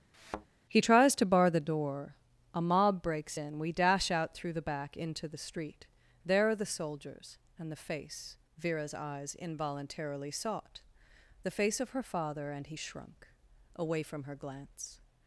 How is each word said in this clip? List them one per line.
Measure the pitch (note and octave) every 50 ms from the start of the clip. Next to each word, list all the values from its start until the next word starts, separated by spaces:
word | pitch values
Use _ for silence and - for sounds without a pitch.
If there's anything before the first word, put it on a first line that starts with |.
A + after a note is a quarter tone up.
| _ _ _ - - - - - - _ _ _ _ _
He | - A3+
tries | - - A3+ A#3 C4 C#4+ -
to | - A#3+
bar | F#3 F#3+ F3+ F3+ F3+
the | E3 E3
door, | D3 E3 D#3 D3+ D3+ C#3+ C#3 C#3+ C#3+ - - _ _ _ _ _ _ _
a | - F3
mob | E3+ F3 F3 F#3 G3+ G#3 G3 F3+
breaks | - E3+ D#3 D3+ D3+ - -
in, | D#3+ D3 D3 D3+ D3+
we | D#3 E3 D#3+
dash | - F3+ F3+ G3 F#3 - -
out | F3+ E3 D#3+ - -
through | - - F3 D#3+
the | E3
back | D3+ D#3+ D3 C#3 C#3 D3 -
into | - E3 E3 D3+ - -
the | D3+ D#3
street. | D3 - - - F3 D#3 D3 - _ - _ _ _ _ _ _ _ _
There | E3+ F#3+ G3 G#3+
are | A3 A3
the | G3+ G#3
soldiers, | - - - E3 D3+ D3+ C#3+ - C#3+ - - - - - _ _ _ _
and | - E3 D#3
the | D#3
face," | - - - E3 C#3+ C#3+ D3 - - - - - _ _ _ _
Vera's | - D#3 E3+ E3 D#3 D3+ D3 -
eyes | - D3+ D3 C#3+ C#3 C#3+ C#3+ -
involuntarily | - - E3+ D#3+ D3 D#3 D3 C#3+ C#3+ C#3+ C#3 - - D#3 D3 C#3+ C#3+ C#3 D3
sought | D3 - - A3+ G3+ - - - - - - - _ _ - - - - - _ - -
the | - F#3
face | - - G#3 G#3+ G#3+ -
of | B3+ -
her | - C4 A#3
father | - - F3 D#3+ D3+ D3 D3+ C#3+ D3
and | D3 C#3+ C#3+
he | C#3+ D#3
shrunk | - - - - C#3 B2 - - _ - - - _ _ _ - - _ _ -
away | - E3+ D#3+ E3 D#3+ D3+
from | - - D3
her | C3+ C#3+ C#3+
glance. | C#3 - C#3 C3 C#3 C#3+ - - - - - - - - _ _ _ _